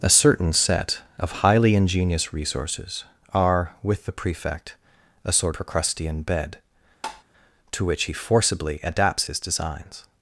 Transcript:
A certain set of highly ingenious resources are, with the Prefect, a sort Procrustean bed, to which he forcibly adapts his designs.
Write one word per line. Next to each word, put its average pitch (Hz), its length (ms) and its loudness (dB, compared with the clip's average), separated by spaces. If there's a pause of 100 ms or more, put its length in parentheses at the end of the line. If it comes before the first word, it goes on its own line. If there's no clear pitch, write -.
A 92 60 2
certain 92 420 6
set - 500 0 (180)
of - 240 -4
highly 110 320 6
ingenious 90 580 2
resources - 680 -6 (320)
are, 90 480 2
with 101 220 -2
the 98 60 -6
Prefect, - 640 -6 (480)
a - 80 -2
sort 82 240 0
Procrustean 80 720 -4
bed, 80 340 -4 (1160)
to 98 120 -4
which 85 200 0
he 85 100 -6
forcibly 82 680 0
adapts 95 420 0
his - 180 -6
designs. - 640 -6 (160)